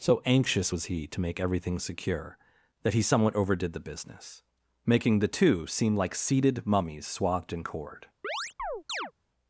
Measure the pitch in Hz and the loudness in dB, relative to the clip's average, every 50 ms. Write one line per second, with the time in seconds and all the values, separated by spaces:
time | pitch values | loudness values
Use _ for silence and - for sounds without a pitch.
0 | - - 120 - - 131 127 135 131 - - 101 92 - - 85 - - 90 82 | 4 4 2 4 4 4 4 4 4 4 2 0 0 0 -2 -4 -4 -4 -4 -4
1 | 78 80 - - 90 85 85 - 92 92 90 87 - 90 90 85 - - 85 - | -4 -6 -4 -2 -2 -2 -2 -2 -2 0 0 0 0 -2 -4 -4 -4 -8 -10 -6
2 | - 98 90 76 - - - _ _ _ _ _ _ _ _ _ _ 113 101 113 | -4 -4 -4 -4 -4 -12 -16 _ _ _ _ _ _ _ _ _ _ 2 2 2
3 | 101 - 135 117 110 110 - 107 98 95 98 87 92 85 80 78 - 78 73 - | 4 4 4 4 4 4 4 2 2 2 2 0 0 -4 -4 -8 -10 -10 -12 -12
4 | - - - - - - - - _ _ _ _ _ _ _ _ _ - 117 117 | -14 -16 -16 -18 -18 -20 -20 -20 _ _ _ _ _ _ _ _ _ 2 2 4
5 | - 123 110 101 104 101 - - 202 165 107 85 78 73 - - 123 110 107 101 | 4 4 4 4 2 0 2 4 4 4 4 2 -2 -6 -4 0 0 2 2 2
6 | 92 87 - - - - 139 135 135 135 127 120 - 104 104 98 90 80 78 73 | 0 0 -2 -6 -2 0 0 2 2 2 0 0 0 2 2 2 2 0 -8 -10
7 | - - - - 101 90 90 90 87 - 87 85 82 - - 82 73 73 - - | -12 -12 -6 -2 0 0 0 0 -2 -6 -8 -8 -8 -8 -8 -10 -10 -10 -14 -18
8 | - _ _ _ - - 784 855 - - _ - 960 762 539 403 320 - - - | -20 _ _ _ -12 -10 -8 -8 -10 -12 _ -10 -8 -8 -8 -10 -10 -10 -10 -10
9 | - - _ _ _ _ _ _ _ | -10 -10 _ _ _ _ _ _ _